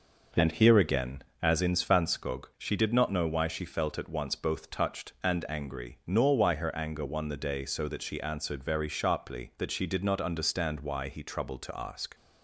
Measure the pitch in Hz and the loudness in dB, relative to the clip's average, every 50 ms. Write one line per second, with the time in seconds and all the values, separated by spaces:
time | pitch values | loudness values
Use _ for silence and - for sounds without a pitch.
0 | _ _ _ _ _ _ - 85 82 80 - - 110 117 113 107 87 76 71 65 | _ _ _ _ _ _ 2 4 4 4 6 8 8 10 10 8 6 6 2 0
1 | 64 64 67 67 - _ _ _ - 82 82 76 90 87 90 - - - 98 90 | 0 -4 -8 -10 -14 _ _ _ 2 2 4 4 2 2 2 0 2 4 4 4
2 | 85 80 - - - 69 64 69 - - _ _ - - 107 90 110 107 113 123 | 4 2 -2 -4 -4 -6 -6 -6 -8 -16 _ _ -4 -4 2 2 2 2 4 2
3 | 123 - 98 90 85 82 78 80 80 82 - - 87 - - 82 78 76 - - | 2 2 2 0 0 2 2 0 0 0 -2 -6 -8 -4 -2 -2 -2 -2 -2 -6
4 | 73 - 80 78 73 69 - - - 80 80 - - _ - - 87 78 - - | -8 -4 -4 -4 -2 -4 -6 -2 -2 -2 -2 -2 -6 _ -2 -2 -2 -2 -2 -10
5 | - - _ _ - 92 90 87 78 - 78 76 73 69 69 64 60 60 60 _ | -14 -16 _ _ -2 -2 0 0 -2 -4 -6 -6 -6 -6 -8 -8 -10 -10 -14 _
6 | _ - 92 110 131 143 143 120 101 90 80 73 85 80 - 80 78 78 78 78 | _ 0 2 2 4 4 4 4 4 4 4 2 -2 -2 -2 -2 -4 -4 -4 -4
7 | 73 67 73 78 78 76 73 69 71 71 69 69 67 - - - 78 71 73 73 | -4 -2 -2 -2 -2 -2 -4 -2 -2 -2 -2 -2 -4 -6 -4 -4 -2 -4 -4 -6
8 | - - 78 - - 76 78 76 - - 76 67 67 82 78 78 78 78 - - | -6 -6 -6 -6 -4 -4 -6 -6 -4 -6 -6 -6 -2 -2 0 0 0 -2 -4 0
9 | - 95 87 78 - - 65 62 60 52 _ - 92 - - - 92 85 95 92 | 2 2 2 2 -2 -8 -8 -8 -10 -12 _ -6 -6 -4 -2 -4 -2 0 0 0
10 | 95 101 98 - 78 87 85 80 78 - - 90 85 80 76 71 69 73 69 67 | 2 0 0 0 0 -2 -2 -2 -2 -2 -2 0 -2 -2 -2 -4 -4 -4 -4 -4
11 | 67 71 - 78 71 - - 76 71 65 67 60 - - - - 57 50 - - | -4 -6 -8 -10 -10 -6 -6 -6 -4 -4 -6 -8 -8 -10 -8 -8 -8 -10 -8 -10
12 | - - - _ _ _ _ _ | -12 -12 -12 _ _ _ _ _